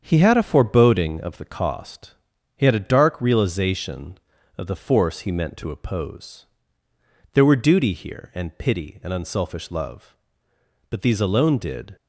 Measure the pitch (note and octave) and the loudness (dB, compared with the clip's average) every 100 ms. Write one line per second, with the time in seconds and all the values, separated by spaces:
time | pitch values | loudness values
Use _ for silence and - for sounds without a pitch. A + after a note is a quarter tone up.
0 | - D#3+ G3 A#3+ - D3 A#2 A#2+ A#2+ G2 | 2 4 4 4 2 2 4 6 4 4
1 | D#2+ D#2+ F2 - D#2 - F2 B1 - - | -2 -4 -10 -12 -16 -6 -6 -6 -14 -20
2 | - _ _ _ _ _ C3+ A2 G2 C3 | -20 _ _ _ _ _ 0 0 0 2
3 | D#3 - B2 A#2 G2 F2 F#2 F#2+ - C2+ | 2 0 0 2 2 0 -2 -2 -8 -12
4 | D2 F#2 _ _ _ - F2+ F#2+ - B2 | -14 -18 _ _ _ -14 -8 -10 0 2
5 | E2+ - G#2 F2 D#2+ D2 E2 C#2+ - F#2 | 2 -2 -6 -4 -6 -8 -12 -12 -8 -8
6 | D2+ - - - _ _ _ _ _ _ | -8 -12 -20 -20 _ _ _ _ _ _
7 | _ _ _ C#3 C#3 C#3 C3+ F#3+ B2 E2+ | _ _ _ 4 4 4 4 2 2 -4
8 | - - - - F2 _ - F#2+ D2 - | -12 -14 -12 -10 -10 _ -4 -4 -8 -12
9 | F2 F2+ E2+ G#2 F2 E2+ - E2 C2+ A#1+ | -8 -8 -6 -6 -6 -8 -8 -8 -8 -12
10 | _ _ _ _ _ _ _ _ _ G#2+ | _ _ _ _ _ _ _ _ _ -4
11 | B2+ G#2 G2 G#2 D#3+ C3 E2+ B1+ - - | -2 0 0 0 0 0 -4 -10 -14 -20